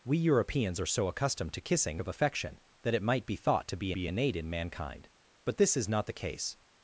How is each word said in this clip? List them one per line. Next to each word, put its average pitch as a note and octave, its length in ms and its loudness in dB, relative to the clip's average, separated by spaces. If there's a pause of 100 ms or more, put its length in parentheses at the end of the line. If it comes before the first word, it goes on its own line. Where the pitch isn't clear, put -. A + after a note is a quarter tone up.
We C3+ 140 2
Europeans B2 600 4
are F#2 100 0
so G2+ 180 2
accustomed F2+ 460 -2
to - 80 -6
kissing E2 400 0
of - 80 -4
affection, - 540 -2 (220)
that A#2 100 2
it G#2 100 2
might B2 220 0
be G#2 100 -2
thought B2 320 0
to F#2+ 100 -6
be F#2+ 140 -2
be F2+ 140 -2
innate F#2+ 320 0
in D#2+ 100 -4
mankind; E2 640 -6 (340)
but A#2 140 -2
this G3 180 4
is A2 140 0
not G#2+ 160 2
the - 80 -8
case. - 440 -6 (260)